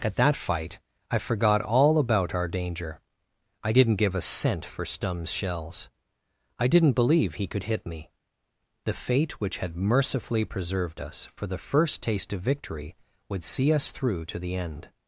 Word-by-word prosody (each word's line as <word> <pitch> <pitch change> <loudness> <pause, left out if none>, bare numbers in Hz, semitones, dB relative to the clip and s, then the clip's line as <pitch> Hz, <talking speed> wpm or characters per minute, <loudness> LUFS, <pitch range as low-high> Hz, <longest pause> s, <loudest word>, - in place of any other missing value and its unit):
At - - -2
that - - +4
fight 80 -1 -4 0.3
I - - +2
forgot 105 -2 +2
all 140 +7 +4
about 110 - +1
our 90 -1 -1
danger. 85 -2 -6 0.6
I 110 - 0
didn't 115 -3 +5
give 100 -2 +1
a 95 - -1
cent - - +3
for - - -7
Stumm's 90 -4 -3
shells. 85 -4 -4 0.7
I 125 - +2
didn't 160 -1 +5
believe 135 +7 +3
he 100 - -3
could 95 +2 -5
hit 110 +2 -3
me. 80 -2 -10 0.8
The - - -1
fate 140 +5 -1
which 100 -2 -3
had 90 -2 -6
mercifully 115 +3 +1
preserved 90 -5 -4
us - - -6
for 105 - -6
the 95 -1 -5
first 155 - +2
taste 105 -4 0
of 100 -3 -4
victory 85 - -4 0.3
would 95 -3 -6
see 135 - +4
us 150 -2 +3
through 100 -11 -3
to - - -6
the 90 +1 -5
end. 85 -5 -7
100 Hz, 175 wpm, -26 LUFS, 90-125 Hz, 0.8 s, didn't